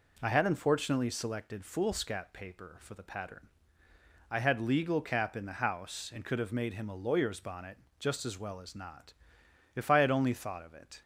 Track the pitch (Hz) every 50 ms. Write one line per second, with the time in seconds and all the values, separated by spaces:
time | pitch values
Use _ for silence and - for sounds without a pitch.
0 | _ _ _ - - 113 113 143 175 202 165 - - 147 151 151 - - 143 131
1 | 123 117 - - - 113 110 107 - _ 110 104 98 - - 165 185 220 196 -
2 | - - 107 95 87 - - - 101 92 90 - 92 82 76 - - - 104 98
3 | 95 - - 101 92 87 - - - - _ _ _ _ _ _ - _ - -
4 | _ - - - - - 117 113 120 139 135 110 113 117 131 156 165 170 170 156
5 | 151 - 123 117 110 107 - 110 101 98 90 - 120 110 95 87 95 - - -
6 | - - 120 113 - - 131 120 117 95 110 123 120 117 98 104 110 104 95 92
7 | 95 117 147 175 143 110 98 - - 104 90 87 92 92 101 - - _ _ _
8 | - 143 135 - - 123 98 90 107 104 95 92 90 - - 95 92 87 78 71
9 | - - - _ - - - - - - _ _ _ _ _ 127 120 - 147 147
10 | 143 131 135 135 135 127 117 - - 104 92 85 82 82 78 - - _ - -
11 | _